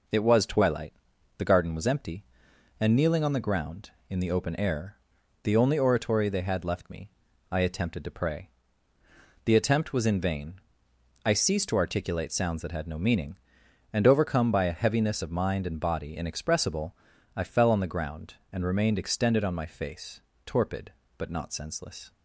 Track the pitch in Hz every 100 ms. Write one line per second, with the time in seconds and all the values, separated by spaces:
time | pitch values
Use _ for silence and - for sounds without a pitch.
0 | _ 110 110 117 - - 95 76 78 _
1 | _ _ _ - 98 92 85 80 107 143
2 | - 90 - _ _ _ _ _ 110 117
3 | 160 165 151 139 104 95 78 90 - _
4 | _ 92 90 90 87 85 101 76 95 -
5 | _ _ _ _ - 107 127 151 131 120
6 | - 110 104 95 92 92 87 87 - -
7 | 98 _ _ _ _ 92 92 - 82 85
8 | 82 - 85 76 92 _ _ _ _ _
9 | _ - - _ - 110 - 143 160 131
10 | 110 98 87 76 76 92 _ _ _ _
11 | _ _ - 104 - 202 - 107 85 104
12 | - 85 78 - 90 80 80 80 80 78
13 | 101 226 73 90 _ _ _ _ _ 107
14 | 107 139 156 127 120 101 90 85 113 113
15 | 107 104 80 85 95 98 90 80 85 80
16 | 73 80 85 - - 165 - 78 78 _
17 | _ _ _ - 92 - 117 107 92 87
18 | 73 78 90 - _ 95 90 98 107 101
19 | - - 120 110 98 87 78 - 73 76
20 | - - _ _ - 123 110 - - _
21 | _ _ - 82 73 - 76 - - -
22 | - _